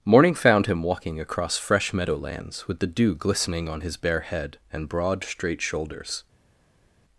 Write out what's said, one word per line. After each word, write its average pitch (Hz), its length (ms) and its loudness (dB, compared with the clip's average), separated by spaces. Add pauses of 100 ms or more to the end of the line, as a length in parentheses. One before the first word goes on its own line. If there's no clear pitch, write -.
Morning 139 300 8
found 107 320 6
him 85 160 0
walking 85 380 -2
across 85 400 -4
fresh - 340 0
meadowlands 73 720 -4
with 90 120 -6
the - 80 -2
dew 107 260 2
glistening 85 560 -2
on 78 140 -6
his 82 160 -8
bare 82 240 0
head 76 360 -8 (160)
and 76 160 -8
broad, 90 360 -2
straight - 360 -4
shoulders. 78 640 -6 (960)